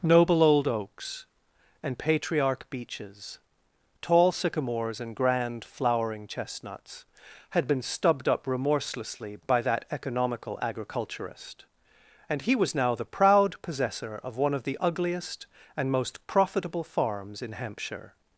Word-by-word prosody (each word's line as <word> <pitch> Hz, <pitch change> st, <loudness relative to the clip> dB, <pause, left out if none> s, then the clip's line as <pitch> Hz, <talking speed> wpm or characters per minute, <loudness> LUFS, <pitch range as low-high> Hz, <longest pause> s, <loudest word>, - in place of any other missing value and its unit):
Noble 170 Hz, 0 st, +7 dB
old 150 Hz, -2 st, +7 dB
oaks 105 Hz, -6 st, -5 dB, 0.6 s
and 130 Hz, -, -3 dB
patriarch 150 Hz, -3 st, +1 dB
beeches, 105 Hz, -6 st, -9 dB, 0.6 s
tall 170 Hz, +1 st, +6 dB
sycamores 120 Hz, -, -2 dB
and 115 Hz, -2 st, -8 dB
grand 125 Hz, -3 st, +1 dB
flowering 115 Hz, -4 st, -1 dB
chestnuts, -, -, -9 dB, 0.5 s
had -, -, +1 dB
been 140 Hz, -4 st, +1 dB
stubbed 155 Hz, 0 st, +1 dB
up -, -, +2 dB
remorselessly 125 Hz, -5 st, -2 dB
by 125 Hz, -2 st, +4 dB
that 115 Hz, 0 st, 0 dB
economical 125 Hz, -4 st, -3 dB
agriculturist; -, -, -6 dB, 0.6 s
and 150 Hz, -, -2 dB
he 255 Hz, +4 st, +4 dB
was 225 Hz, -, +2 dB
now 125 Hz, -5 st, +2 dB
the -, -, -5 dB
proud 200 Hz, 0 st, +5 dB
possessor 125 Hz, -, -4 dB
of 130 Hz, -2 st, -9 dB
one 145 Hz, +1 st, +2 dB
of 140 Hz, -3 st, -2 dB
the 135 Hz, +2 st, -3 dB
ugliest 175 Hz, 0 st, -2 dB, 0.3 s
and 135 Hz, -1 st, -1 dB
most 130 Hz, -2 st, -2 dB
profitable 185 Hz, -4 st, +1 dB
farms 100 Hz, -4 st, -3 dB
in 120 Hz, -3 st, -7 dB
Hampshire. 110 Hz, -2 st, -8 dB
130 Hz, 125 wpm, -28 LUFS, 115-160 Hz, 0.6 s, Noble